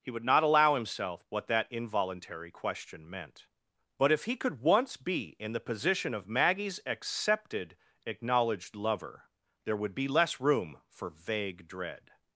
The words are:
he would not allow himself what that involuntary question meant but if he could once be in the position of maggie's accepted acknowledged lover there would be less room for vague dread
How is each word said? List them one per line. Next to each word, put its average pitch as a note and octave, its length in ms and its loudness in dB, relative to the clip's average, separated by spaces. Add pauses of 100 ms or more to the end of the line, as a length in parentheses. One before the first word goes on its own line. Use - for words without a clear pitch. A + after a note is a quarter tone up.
he C3 100 -8
would A#2 120 -6
not C3+ 200 6
allow D3+ 320 6
himself G#2 520 -4
what G#2 200 -2
that A2+ 220 2
involuntary F#2 840 -4
question E2+ 600 -8
meant F2 380 -12 (500)
but C#3+ 140 4
if D3 120 0
he B3 120 -2
could E3+ 240 -4
once G3+ 360 2
be D3 440 -6
in A2 120 -6
the A#2 80 -4
position B2+ 540 -2
of F#2+ 140 -6
maggie's F3+ 580 0
accepted A2+ 880 -2 (300)
acknowledged A#2 720 0
lover G2+ 520 -4 (360)
there A2 120 0
would G#2 180 -4
be C3+ 140 -2
less D#3 320 2
room A2+ 380 0 (100)
for - 220 -8
vague F#2 580 -6
dread F2 420 -8 (260)